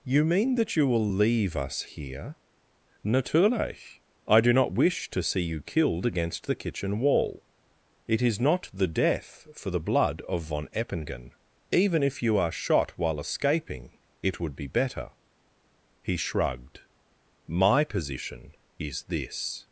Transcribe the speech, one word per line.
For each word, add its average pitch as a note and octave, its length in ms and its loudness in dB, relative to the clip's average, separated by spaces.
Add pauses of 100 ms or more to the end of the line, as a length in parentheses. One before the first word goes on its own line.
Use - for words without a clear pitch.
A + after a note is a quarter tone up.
"You C#3 220 2
mean F3+ 300 2
that - 200 0
you D3 120 4
will A#2 200 4
leave G#2 500 2
us C#2 260 -4
here?" D2 540 -10 (680)
"Natürlich. C3 960 0 (260)
I A2 140 6
do A#2 140 6
not B2+ 180 4
wish C#3 380 0
to F#2 120 -2
see - 200 -2
you D#2+ 200 -2
killed A2 440 0
against E2+ 400 -2
the - 100 0
kitchen G2 440 -4
wall. G2+ 440 2 (640)
It A2+ 140 2
is A2+ 180 2
not D3+ 320 0
the F#2+ 160 2
death A2+ 680 -2
for - 160 -8
the E2+ 100 0
blood F#2+ 480 0
of F2 160 -2
von D2+ 300 -4
Eppingen. C#2+ 580 -6 (400)
Even F3 300 2
if C#3 200 -2
you A2 160 2
are E2+ 140 2
shot - 460 0
while D#2+ 220 0
escaping - 760 -4 (240)
it F#2 200 -2
would D#2 160 -4
be D2 100 -6
better." C#2 440 -2 (920)
He F2+ 140 0
shrugged. C2+ 680 -4 (640)
"My G2 380 4
position C#2 680 -6 (260)
is D2 260 -6
this. - 680 -6